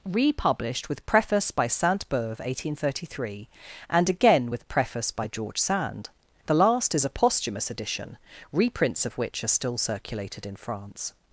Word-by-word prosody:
Republished 245 +10 0
with - - -6
preface 210 -2 +3
by - - +1
Sainte 175 +10 +1
Beuve, 115 -4 -3
eighteen 135 +4 -4
thirty 150 +2 -4
three, 105 -4 -8 0.4
and 175 +2 +3
again 180 - +5
with 120 0 -7
preface 120 -3 0
by 115 -2 -5
George 110 -1 -6
Sand; - - +1 0.4
the 155 - +3
last 220 +4 +4
is 150 - +4
a 140 - 0
posthumous 240 - +1
edition, - - -6 0.4
reprints 240 +1 +1
of - - -7
which - - -4
are - - -4
still 125 -2 +3
circulated 105 -2 -4
in 100 - -10
France. 100 -2 -8
135 Hz, 160 wpm, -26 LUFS, 115-185 Hz, 0.4 s, again